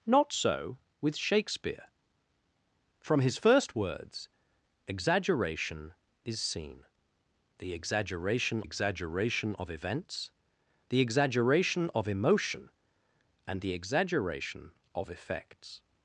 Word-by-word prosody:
Not 285 +5 +6
so 130 - 0 0.2
with 150 +1 +1
Shakespeare. 205 +7 0 1.2
From 155 -3 +3
his 130 -2 +2
first 235 - +6
words, 100 -5 -5 0.6
exaggeration 90 - 0 0.3
is 115 -2 -5
seen: 80 -8 -4 0.7
the 90 -1 -7
exaggeration 100 +5 -1
exaggeration 100 +2 -1
of 90 -1 -7
events, 80 - -5 0.6
the 125 - +3
exaggeration 140 +7 +4
of 110 -1 0
emotion, 100 -1 +2 0.8
and 95 +1 -5
the 95 - -2
exaggeration 90 - -1 0.2
of - - -5
effects. - - -10
110 Hz, 95 wpm, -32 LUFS, 90-150 Hz, 1.2 s, Not